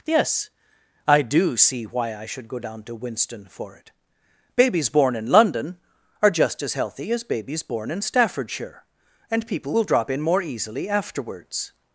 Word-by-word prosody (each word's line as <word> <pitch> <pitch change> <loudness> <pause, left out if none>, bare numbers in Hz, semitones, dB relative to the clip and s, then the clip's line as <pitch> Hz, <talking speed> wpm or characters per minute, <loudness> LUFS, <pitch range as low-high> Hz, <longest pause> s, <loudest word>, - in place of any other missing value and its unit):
Yes, 315 0 +1 0.6
I 150 0 +7
do 145 +2 +1
see 120 0 +6
why 115 0 -4
I 105 +1 -11
should 115 +1 -9
go 125 +2 -7
down 110 -2 -10
to 115 +2 -10
Winston 115 -3 -4
for - - -11
it. - - -26 0.6
Babies 185 - +4
born 135 -4 +3
in 115 +3 -5
London 185 -5 +5 0.4
are 210 -1 +7
just 165 - +1
as - - -2
healthy - - -5
as 235 0 -1
babies 150 - -4
born 115 0 -6
in 180 +5 -4
Staffordshire, 240 +2 -1 0.5
and 225 0 -1
people - - -4
will 225 -1 +2
drop 115 - +1
in 135 +2 -2
more 170 +5 +2
easily 115 - -5
afterwards. 140 - -4
140 Hz, 170 wpm, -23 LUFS, -, 0.6 s, I